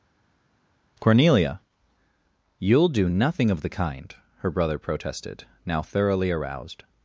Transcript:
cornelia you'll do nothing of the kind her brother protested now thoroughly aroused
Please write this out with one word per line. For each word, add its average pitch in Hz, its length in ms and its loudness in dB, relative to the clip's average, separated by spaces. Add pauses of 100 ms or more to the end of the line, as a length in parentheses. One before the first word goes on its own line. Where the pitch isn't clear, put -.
(1000)
cornelia 110 600 4 (960)
you'll 127 300 4
do 107 200 0
nothing 110 460 0
of 82 80 -2
the 107 100 -6
kind 73 460 -8 (200)
her 95 140 -4
brother 80 280 -2
protested - 680 -8 (220)
now 82 160 -4
thoroughly 95 500 -2
aroused 69 540 -8 (180)